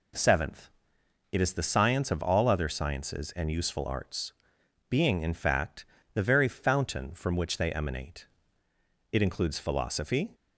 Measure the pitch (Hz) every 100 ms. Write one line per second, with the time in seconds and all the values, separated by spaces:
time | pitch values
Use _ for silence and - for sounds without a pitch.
0 | _ - - 90 78 - - _ _ _
1 | _ _ _ 92 90 - - 104 110 131
2 | 143 80 - 95 120 92 78 - 73 69
3 | 67 - 73 - 78 80 82 - 69 67
4 | - - - _ _ _ _ _ _ 123
5 | 165 90 80 82 78 67 76 - - _
6 | _ - 98 139 131 - - 139 131 -
7 | 67 87 90 87 82 - 82 78 73 65
8 | 69 - - _ _ _ _ _ _ _
9 | _ 110 98 - 87 - - 69 60 -
10 | - 131 220 - _